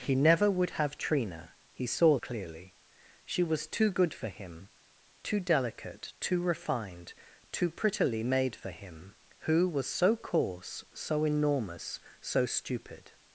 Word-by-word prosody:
He 135 - +1
never 165 +9 +6
would 180 -2 +1
have 145 -2 -1
Trina, 90 - -2 0.2
he 130 - -5
saw 155 +4 +5
clearly. 95 -5 -8 0.5
She 180 - 0
was 160 -3 -1
too 220 -2 +2
good 180 -3 +3
for 110 - -6
him; 95 -1 -12 0.5
too 210 - -1
delicate, 155 - -1
too 180 -1 +1
refined, 115 - -3 0.4
too 175 - +1
prettily 155 - 0
made 130 -1 +1
for 95 - -9
him, 90 +1 -14 0.3
who 170 +3 +3
was 140 -5 -2
so 195 +6 +3
coarse, 95 - -2
so 155 0 -1
enormous, 145 - 0 0.2
so - - +1
stupid. - - -4
140 Hz, 140 wpm, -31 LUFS, -, 0.5 s, never